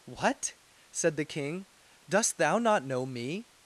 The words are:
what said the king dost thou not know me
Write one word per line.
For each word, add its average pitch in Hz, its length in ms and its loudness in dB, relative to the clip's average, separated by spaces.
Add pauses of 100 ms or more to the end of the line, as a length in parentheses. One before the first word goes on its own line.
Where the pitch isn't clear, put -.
what 135 500 -2 (360)
said 165 260 0
the 151 80 -2
king 160 420 -6 (420)
dost - 280 2
thou 165 200 4
not 214 280 4
know 131 200 -2
me 135 460 -6 (140)